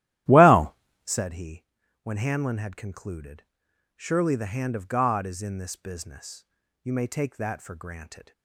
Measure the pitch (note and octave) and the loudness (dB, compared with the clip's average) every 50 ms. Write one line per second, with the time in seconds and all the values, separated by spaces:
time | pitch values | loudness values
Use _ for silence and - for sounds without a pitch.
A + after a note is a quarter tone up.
0 | _ _ _ _ _ - B2+ D3+ E3+ E3+ B2 F2 D2+ - _ _ _ _ _ _ | _ _ _ _ _ 8 10 10 12 12 10 8 4 0 _ _ _ _ _ _
1 | _ - - - G2 F2+ E2 F2 F2 D#2+ D#2+ - _ _ _ _ _ _ _ _ | _ -6 -6 -4 -4 -6 -8 -10 -12 -12 -14 -16 _ _ _ _ _ _ _ _
2 | _ A#2 A2 G2+ A2+ C#3+ C#3+ C#3+ C#3+ C3 A#2 G#2+ G#2+ G#2 F#2+ - - G2+ F2+ - | _ -8 -6 -4 -2 -2 -2 -2 -2 -4 -4 -4 -6 -8 -10 -12 -12 -12 -12 -10
3 | - G#2 F2 D#2+ D2 C#2+ D2 - _ _ _ _ _ _ _ _ _ _ _ _ | -10 -10 -10 -10 -12 -16 -18 -20 _ _ _ _ _ _ _ _ _ _ _ _
4 | - - D#3+ F3 F3 E3 C#3 A2+ A2+ F#2+ G2 C3 C3 B2+ A#2 G#2 F2+ - B2+ B2 | -6 -2 0 0 2 0 0 -2 -2 -6 -6 -4 -4 -4 -4 -6 -6 -2 0 2
5 | B2+ B2 A2+ G2+ F#2+ F#2+ F2+ F2+ G#2 G2+ G2 F#2+ F#2 F2+ - _ _ F#2+ F2+ E2+ | 2 2 2 0 -4 -6 -8 -8 -8 -8 -8 -8 -8 -10 -12 _ _ -12 -12 -12
6 | - E2+ C#2 - - - - - _ _ _ _ _ _ _ _ _ B2+ B2+ B2 | -12 -14 -16 -18 -18 -18 -18 -20 _ _ _ _ _ _ _ _ _ -6 -4 -4
7 | B2 A#2 - D3+ D3 B2+ - - A2 G#2+ F#2+ D#2 - - F2+ E2 - F2 E2+ E2 | -4 -4 -4 -4 -6 -6 -4 -6 -6 -6 -6 -8 -12 -16 -14 -12 -12 -14 -12 -14
8 | D#2 - - - - - _ _ | -16 -18 -20 -20 -20 -20 _ _